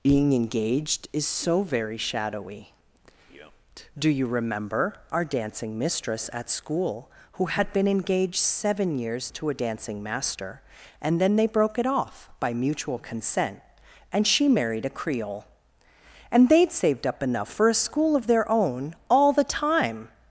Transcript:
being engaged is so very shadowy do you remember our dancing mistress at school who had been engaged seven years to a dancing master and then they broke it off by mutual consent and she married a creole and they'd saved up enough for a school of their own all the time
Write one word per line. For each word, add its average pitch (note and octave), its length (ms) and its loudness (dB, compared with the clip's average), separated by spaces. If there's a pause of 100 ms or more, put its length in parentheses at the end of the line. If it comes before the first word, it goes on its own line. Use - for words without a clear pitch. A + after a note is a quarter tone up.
being C#3+ 300 4
engaged A#2 800 -2
is D3 140 -2
so F3 340 -2
very A#2 360 -4
shadowy G#2+ 720 -6 (1300)
do D3+ 120 2
you C3+ 160 2
remember A2+ 720 -2 (160)
our F3 120 0
dancing A2 540 -4
mistress A#2 560 -4
at A#2+ 160 -8
school D3+ 600 -4 (240)
who F#3 120 -2
had G3 260 -2
been G3 160 2
engaged F#3 520 0
seven G3 580 -2
years A#2+ 340 -6
to - 180 -4
a C#3+ 40 -2
dancing A2+ 500 -4
master G#2+ 580 -6 (400)
and E3 200 0
then G3 140 4
they A3 120 4
broke A3 320 2
it A#3 60 0
off B3 440 -6 (100)
by B2 140 -2
mutual B2+ 460 -2
consent A2+ 600 -6 (500)
and G#3 160 2
she - 200 2
married A#2 380 2
a C3+ 40 -2
creole A2 560 -6 (840)
and B3 180 8
they'd E4 220 8
saved C#3 360 0
up - 160 -4
enough A#2+ 260 -2
for A3 200 2
a A3+ 40 2
school D4+ 420 0
of A#3 120 0
their A3+ 220 2
own D#3 460 0 (140)
all C#4+ 240 6
the C#4 120 4
time A3+ 640 -2 (220)